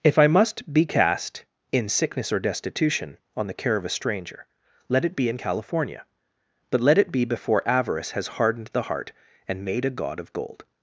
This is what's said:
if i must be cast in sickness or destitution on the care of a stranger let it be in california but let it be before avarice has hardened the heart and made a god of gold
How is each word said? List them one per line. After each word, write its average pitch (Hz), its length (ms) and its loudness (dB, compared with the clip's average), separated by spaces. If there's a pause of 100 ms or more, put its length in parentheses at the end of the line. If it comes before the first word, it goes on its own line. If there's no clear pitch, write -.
if 147 140 6
i 151 80 10
must 170 480 2
be 160 120 4
cast 92 600 0 (260)
in 120 160 0
sickness - 440 -2
or 101 80 0
destitution 95 760 -2 (200)
on 107 80 -2
the 98 80 -6
care 113 220 -2
of 92 100 -4
a 87 40 -4
stranger - 580 -6 (420)
let 131 160 2
it 175 100 -4
be 123 140 0
in 120 80 -4
california 104 720 -4 (640)
but 123 80 2
let 143 180 6
it 196 140 2
be 127 140 2
before 117 420 0
avarice 117 440 0
has 98 160 -6 (120)
hardened 113 320 0
the 120 120 -2
heart - 280 -6 (360)
and 95 180 -6
made 104 180 -2
a 135 60 0
god 85 320 -4
of 82 100 -12
gold - 320 -8 (200)